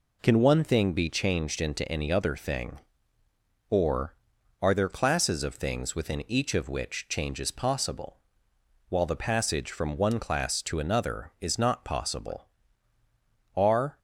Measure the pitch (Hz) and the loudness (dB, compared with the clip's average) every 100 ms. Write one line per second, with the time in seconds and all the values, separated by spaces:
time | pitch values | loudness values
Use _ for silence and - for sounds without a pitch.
0 | _ _ - 113 127 156 151 120 98 85 | _ _ 4 6 8 6 6 4 4 2
1 | 82 - 98 90 78 - 78 71 - 78 | 0 0 0 0 -2 -2 -4 -2 -4 -2
2 | 76 92 90 - - 65 60 - _ _ | 0 0 0 -4 -4 -4 -6 -12 _ _
3 | _ _ _ _ _ _ _ 101 80 65 | _ _ _ _ _ _ _ 2 2 0
4 | 69 _ _ _ _ _ 95 98 95 - | -4 _ _ _ _ _ 2 2 0 0
5 | 131 165 - 80 69 - 71 62 65 82 | 0 2 0 0 -4 -4 -4 -4 -6 -6
6 | - 71 - 127 139 87 71 67 62 - | -4 -6 -2 -2 0 -2 -2 -6 -6 -8
7 | - - 73 67 67 - 127 135 - - | -6 -4 -4 -4 -6 -2 -2 0 -4 -6
8 | - _ _ _ _ _ _ _ _ 90 | -12 _ _ _ _ _ _ _ _ 0
9 | 82 73 - 113 - 76 64 - 78 73 | 0 -2 -2 0 0 -2 -4 -4 -4 0
10 | 104 113 - 73 67 - - 80 76 117 | 0 0 -2 -2 -2 -4 -4 -4 0 0
11 | 82 55 - _ 87 - 120 - - 65 | -2 -8 -12 _ -6 0 0 0 -4 -4
12 | - 67 55 - _ _ _ _ _ _ | -4 -8 -8 -12 _ _ _ _ _ _
13 | _ _ _ _ _ - 104 113 143 - | _ _ _ _ _ 2 4 4 0 -6